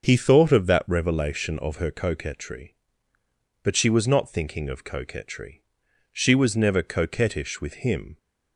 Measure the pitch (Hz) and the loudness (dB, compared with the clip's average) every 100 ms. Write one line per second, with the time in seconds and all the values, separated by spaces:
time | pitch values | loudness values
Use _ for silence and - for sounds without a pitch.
0 | - 127 - 139 160 127 90 90 - 87 | 4 4 6 6 8 4 4 0 2 -2
1 | 85 80 73 - - 78 76 - 82 - | 0 -2 -4 -4 -8 -6 -6 -4 -6 -4
2 | 92 78 80 67 - 64 - _ _ _ | -4 -4 -8 -12 -14 -14 -16 _ _ _
3 | _ _ _ _ _ _ - - 117 113 | _ _ _ _ _ _ -2 2 2 2
4 | 110 139 - - 78 - 71 65 - 69 | 2 0 0 -6 -6 -6 -8 -10 -10 -10
5 | 64 - - - 57 - _ _ _ _ | -10 -14 -14 -14 -16 -18 _ _ _ _
6 | _ - - 131 131 110 104 92 - - | _ -2 2 4 4 2 2 2 -2 -4
7 | 82 - 113 80 73 - 73 - 101 78 | -4 -2 -2 -2 -10 -8 -10 -6 -4 -4
8 | 50 78 _ _ _ | -6 -20 _ _ _